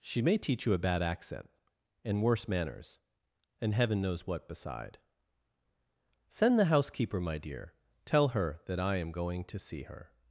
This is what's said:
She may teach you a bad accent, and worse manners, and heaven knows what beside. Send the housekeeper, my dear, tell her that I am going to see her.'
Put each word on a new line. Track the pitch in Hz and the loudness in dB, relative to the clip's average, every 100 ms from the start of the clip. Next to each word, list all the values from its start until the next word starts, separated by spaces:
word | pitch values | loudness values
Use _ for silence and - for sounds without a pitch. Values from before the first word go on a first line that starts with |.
She | - 123 | -4 0
may | 131 220 | 2 2
teach | - 123 | 0 0
you | 117 | 2
a | 90 | 2
bad | 92 87 | 2 2
accent, | 85 85 - 52 - _ _ _ _ _ | 0 -2 -6 -12 -12 _ _ _ _ _
and | - 104 | -2 2
worse | 113 117 - | 4 2 2
manners, | 92 80 52 - - _ _ _ _ _ _ | 0 -2 -6 -16 -20 _ _ _ _ _ _
and | 110 | -2
heaven | 107 120 101 | 2 2 2
knows | 95 87 | 0 -2
what | - 82 - | -4 -6 -6
beside. | 85 - 57 53 - _ _ _ _ _ _ _ _ _ _ _ _ _ | -12 -8 -8 -10 -16 _ _ _ _ _ _ _ _ _ _ _ _ _
Send | - 233 240 | 2 4 6
the | |
housekeeper, | 175 151 139 - 113 98 | 6 4 2 -2 -2 0
my | 87 78 | -2 -4
dear, | 76 64 50 _ _ _ | -6 -10 -12 _ _ _
tell | - 151 143 | 0 2 4
her | 110 82 71 | 2 0 -2
that | - 90 | -4 -2
I | 92 95 | 0 -2
am | 82 | -2
going | 85 87 90 | -4 -4 -4
to | 87 98 | -6 -10
see | - 78 | -8 -10
her.' | 64 - - _ _ | -10 -14 -16 _ _